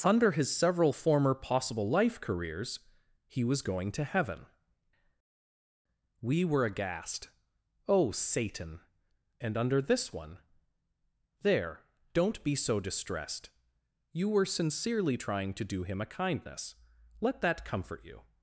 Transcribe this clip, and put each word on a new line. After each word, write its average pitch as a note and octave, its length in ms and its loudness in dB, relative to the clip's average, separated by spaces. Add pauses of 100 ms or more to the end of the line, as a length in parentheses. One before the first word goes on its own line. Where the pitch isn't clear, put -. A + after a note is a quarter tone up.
Under A3 280 6
his C#3+ 240 0
several E3+ 380 4
former C#3+ 440 4
possible A2+ 540 -2
life G#3+ 320 2
careers F2 680 -4 (400)
he B2+ 160 -2
was C3 180 0
going F#2+ 320 -2
to D#3 100 -4
heaven." G2+ 440 -2 (1700)
We D3+ 240 2
were D3 200 4
aghast. F#2+ 640 -6 (580)
"Oh, F3+ 240 4
Satan! F2+ 720 -4 (600)
and A2 160 -4
under B2+ 240 2
this A#3 320 0
one" D#2+ 260 -12 (1000)
"There, G2+ 440 0 (280)
don't F3+ 300 2
be C#3+ 120 0
so A#2 240 0
distressed. - 720 -6 (600)
You F#3 180 -2
were G3+ 160 4
sincerely F3+ 720 0
trying G2 360 -2
to A2+ 120 -4
do F#2+ 180 -2
him F#2+ 180 -4
a G#2+ 40 -2
kindness; - 680 -6 (460)
let - 200 0
that A#2 240 0
comfort - 380 -6
you." D#2+ 200 -18 (200)